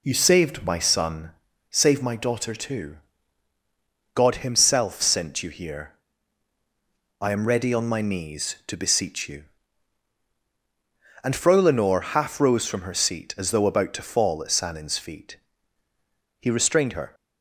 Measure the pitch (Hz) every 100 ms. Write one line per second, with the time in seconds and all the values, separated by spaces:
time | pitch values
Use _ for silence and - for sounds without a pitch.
0 | 143 123 - 180 156 - 90 85 - -
1 | 82 80 82 _ _ _ _ - 151 139
2 | 127 113 123 117 - 110 - 131 73 76
3 | _ _ _ _ _ _ _ _ _ _
4 | _ - 123 - 127 117 - 135 104 -
5 | - - 82 - 87 - 85 73 76 _
6 | _ _ _ _ _ _ _ _ _ _
7 | _ _ 101 104 110 120 123 120 117 113
8 | 107 92 78 76 - - - 92 92 -
9 | 92 - - 71 76 _ _ _ _ _
10 | _ _ _ _ _ _ _ _ _ _
11 | _ - 131 131 175 190 180 127 98 92
12 | - 151 147 - 139 117 - 101 90 87
13 | - 85 - - 92 110 101 104 95 -
14 | - - 104 78 76 - 90 78 76 -
15 | - 76 - - _ _ _ _ _ _
16 | _ _ _ _ 123 117 - 160 131 95
17 | 65 _ _ _